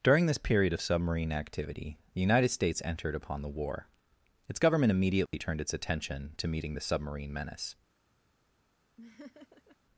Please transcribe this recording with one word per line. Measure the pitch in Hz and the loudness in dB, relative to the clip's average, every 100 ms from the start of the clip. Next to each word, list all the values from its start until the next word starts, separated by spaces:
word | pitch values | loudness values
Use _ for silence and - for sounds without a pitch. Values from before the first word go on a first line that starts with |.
During | 127 151 | 6 6
this | 170 147 | 4 2
period | - 107 95 | 4 4 4
of | 82 | 2
submarine | - 87 85 85 80 | 0 2 2 0 0
activity | 76 73 - 76 73 76 76 _ | -2 -4 -6 -6 -6 -10 -12 _
the | 92 | 0
United | 92 120 123 | 4 4 4
States | - 87 82 | 2 0 0
entered | - 82 80 | -4 -4 -4
upon | 76 - 71 | -4 -6 -6
the | 73 | -6
war | 73 71 - - _ _ _ _ _ - | -4 -4 -4 -10 _ _ _ _ _ -12
its | - | 2
government | 165 160 123 | 4 6 4
immediately | 95 95 95 90 80 | 4 2 2 0 -2
turned | - 78 | -4 -4
its | 71 | -4
attention | 80 - 82 - 69 71 - | -6 -2 -4 -2 -8 -8 -6
to | 85 | -4
meeting | 80 73 | -4 -4
the | 76 | -8
submarine | - 78 73 71 71 | -4 -4 -4 -8 -8
menace. | 71 69 - - - _ _ _ _ _ _ _ _ _ _ _ - 233 220 294 302 302 311 _ 302 _ | -8 -8 -10 -12 -14 _ _ _ _ _ _ _ _ _ _ _ -20 -20 -20 -20 -20 -20 -20 _ _ _